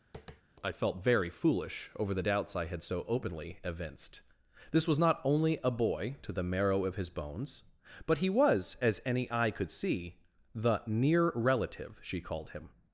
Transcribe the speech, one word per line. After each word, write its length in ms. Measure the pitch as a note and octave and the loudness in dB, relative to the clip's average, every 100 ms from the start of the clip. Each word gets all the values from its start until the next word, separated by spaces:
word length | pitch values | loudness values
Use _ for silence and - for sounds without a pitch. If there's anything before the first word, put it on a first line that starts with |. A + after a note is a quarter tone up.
| _ - - - _ - | _ -18 -16 -20 _ -8
I 100 | G2 | -8
felt 320 | - G#2+ F#2 | -2 -2 0
very 260 | G#2+ A#2 E2+ | 4 4 2
foolish 600 | - E3 G#2 D#2 - - - | 2 2 2 -2 -8 -12 -4
over 180 | G2+ | -2
the 80 | F#2+ | 0
doubts 360 | G2 G2+ - F#2 | 2 0 0 -4
I 100 | E2 | -2
had 160 | E2+ | -4
so 220 | - F2+ | -2 -4
openly 560 | - B2 G2 E2 D#2+ - | 0 -2 -2 -6 -8 -8
evinced. 580 | F2+ E2 D#2+ C#2+ - - _ _ _ - - | -6 -6 -8 -8 -12 -12 _ _ _ -20 0
This 160 | D#3+ D#3+ | 2 4
was 100 | D3 | 4
not 220 | E3 D#3 | 4 2
only 340 | C3+ D3+ D#3+ D#3+ | 2 2 2 2
a 120 | B2+ | 0
boy 460 | A#2 A2+ D#2 G#2+ C#3 | 2 0 0 -4 -6
to 100 | - | -6
the 120 | F#2 | -4
marrow 400 | F2 F#2 G2+ G2 | -2 2 2 2
of 120 | F#2+ G2 | 0 -2
his 140 | F2 | -4
bones, 540 | - D2 D2+ C#3+ - - _ - - - | -4 -6 -6 -6 -8 -14 _ -20 -12 0
but 120 | D#3 | 2
he 120 | F#3 | 2
was, 460 | G#3 C#4+ A2 F2+ - | 4 4 4 0 0
as 200 | A#2+ G#2+ | 2 2
any 260 | C3 B2 B2 | 0 -2 0
eye 200 | A#2 A#2 | 0 0
could 200 | - F#2 | 0 -2
see, 520 | - G3 G#2+ F2 - _ _ _ | 0 0 -2 -4 -14 _ _ _
the 280 | A#2 A#2 G#2+ - | -2 0 0 0
near 440 | A2 C3+ E3+ E3+ | 2 4 4 2
relative 680 | A#2+ A#2 B2+ F2 - D2+ - | 2 2 2 0 -4 -12 -12
she 180 | - F2+ | -8 -8
called 300 | - D#2+ D2+ | -4 -6 -6
him. 200 | D#2 D2+ _ _ | -12 -14 _ _